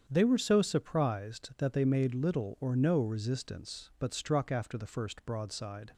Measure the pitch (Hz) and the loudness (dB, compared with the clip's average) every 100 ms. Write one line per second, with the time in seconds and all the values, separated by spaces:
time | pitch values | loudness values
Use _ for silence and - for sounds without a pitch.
0 | _ 139 233 254 - 208 190 151 - 165 | _ 2 4 4 4 4 4 0 0 0
1 | 135 104 104 113 - - 139 139 135 135 | 0 0 -8 -12 -16 -4 -2 2 4 4
2 | 131 123 156 147 101 - 131 127 151 170 | 2 0 0 0 -4 -4 0 4 4 4
3 | 110 110 107 131 - 92 - - - _ | 2 -2 -2 -4 -6 -12 -12 -14 -16 _
4 | 123 - - 147 127 123 107 113 107 - | -6 -6 0 -2 0 -4 -4 -8 -8 -6
5 | 107 - - 113 104 - 107 101 107 | -6 -8 -8 -6 -6 -8 -10 -12 -14